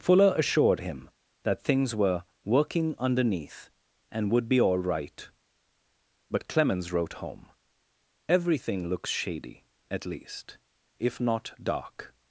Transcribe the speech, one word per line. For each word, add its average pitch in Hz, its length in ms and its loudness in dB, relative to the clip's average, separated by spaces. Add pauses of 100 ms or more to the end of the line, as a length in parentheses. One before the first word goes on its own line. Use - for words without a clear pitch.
Fuller 185 340 6
assured 120 440 4
him 82 320 -8 (320)
that 101 180 -2
things 135 320 0
were 95 300 2 (200)
"working 151 540 0
underneath," 120 720 -2 (420)
and 107 200 -2
would 117 180 2
be 127 100 4
all 92 200 4
right. 82 500 -4 (1000)
But 104 160 -4
Clemens 95 440 0
wrote 85 220 0
home: - 360 -12 (760)
"Everything 147 640 0
looks 90 220 -4
shady, - 520 -8 (280)
at 98 160 -6
least, - 500 -12 (400)
if 120 220 -4
not 117 320 -2 (100)
dark." - 540 -6 (160)